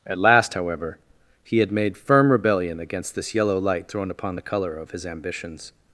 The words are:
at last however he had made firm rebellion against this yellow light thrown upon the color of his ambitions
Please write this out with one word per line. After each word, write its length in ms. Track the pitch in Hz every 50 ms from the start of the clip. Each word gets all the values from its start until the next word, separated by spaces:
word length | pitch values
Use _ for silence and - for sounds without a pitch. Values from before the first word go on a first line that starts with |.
| _
at 120 | - 95
last 380 | 90 98 110 117 117 - - -
however 420 | 95 87 87 85 76 82 80 - _ _ _ _ _ _ _ _ _ _
he 160 | - 117 113
had 120 | 107 95
made 260 | 104 107 107 104 95
firm 340 | - _ - 143 139 139 139
rebellion 480 | 131 113 98 110 101 92 90 85 82 82
against 340 | 85 80 - 92 87 - -
this 220 | 101 - - -
yellow 240 | 110 107 104 95 95
light 280 | 95 98 92 85 -
thrown 220 | - - 104 98 92
upon 260 | 90 - - 98 90
the 140 | 92 -
color 300 | - 107 101 95 87 78
of 140 | 80 80 -
his 140 | - 87 87
ambitions 680 | 87 82 80 73 90 85 - - 85 80 80 - - _ _ _ _